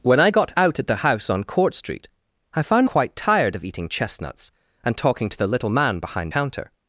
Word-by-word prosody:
When 125 0 +5
I 205 - +7
got 215 -1 +2
out 180 -5 +4
at 135 - -3
the 110 - +1
house 110 -2 +1
on 95 +1 0
Court - - +1
street, - - -5 0.5
I 160 - +1
found 230 - +4
quite 260 - +1
tired 210 -1 +2
of - - -12
eating 90 -2 -8
chestnuts - - -3 0.3
and - - -1
talking 110 - 0
to - - -5
the 100 - -1
little 110 0 -1
man 120 -5 +2
behind 85 0 -7
counter. 140 -3 -3
125 Hz, 220 wpm, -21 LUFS, -, 0.5 s, I